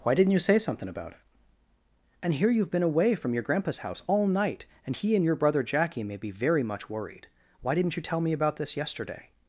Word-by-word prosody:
Why - - +3
didn't 190 +1 +5
you 190 - +5
say 200 +5 +5
something 220 - -4
about - - -10
it? - - -23 1.0
And 175 -1 +1
here 205 +10 +3
you've 220 -5 +2
been 175 0 +1
away 170 +8 +3
from 125 -10 -3
your 120 0 -1
grandpa's 195 -1 -1
house - - -7
all 205 +2 +3
night 195 0 0 0.2
and 130 - -3
he 210 +11 0
and 185 -5 +4
your 165 0 +3
brother 150 -2 +2
Jackie 145 0 -1
may 105 -1 -7
be 105 +1 -8
very 135 - +1
much 105 -3 -6
worried. 110 -1 -9 0.3
Why - - -1
didn't 175 -1 0
you 170 - -4
tell 165 0 -2
me 165 -1 0
about 150 -1 0
this 150 -1 -4
yesterday?" 150 +1 -6
165 Hz, 235 wpm, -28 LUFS, 140-190 Hz, 1.0 s, didn't